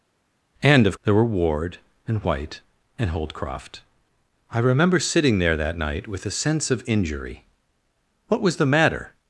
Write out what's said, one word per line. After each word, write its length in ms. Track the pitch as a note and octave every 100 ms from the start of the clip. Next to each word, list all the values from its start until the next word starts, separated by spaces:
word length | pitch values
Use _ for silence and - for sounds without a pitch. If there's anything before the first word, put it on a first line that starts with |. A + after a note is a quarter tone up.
| _ _ _ _ _ _
And, 240 | C#3 A#2+ G2+
of 100 | -
there 100 | -
were 100 | G#2
Ward 520 | A#2 G2 E2+ D2+ F2 - _ _ -
and 160 | A2
White 380 | F2 C#2+ D2+ - _ _ _ -
and 120 | G#2
Holdcroft. 680 | D#2+ D#2 - C#2 C2+ - - _ _ _ _ _ _ _
I 80 | A#2
remember 400 | B2 B2+ F3+ F3
sitting 400 | - E3+ D3 G2+
there 160 | E2+
that 220 | D#2+ D#2 E2+
night 300 | D2+ D#2 -
with 180 | G2
a 60 | G#2
sense 400 | - D3+ D#3 -
of 120 | A#2+ -
injury. 580 | A2 E2 C#2+ B1+ C2 _ _ _ _ _ _ _ _ _
What 140 | A3
was 160 | G3 -
the 80 |
matter 480 | C#3+ D3+ D#3 D2+ - _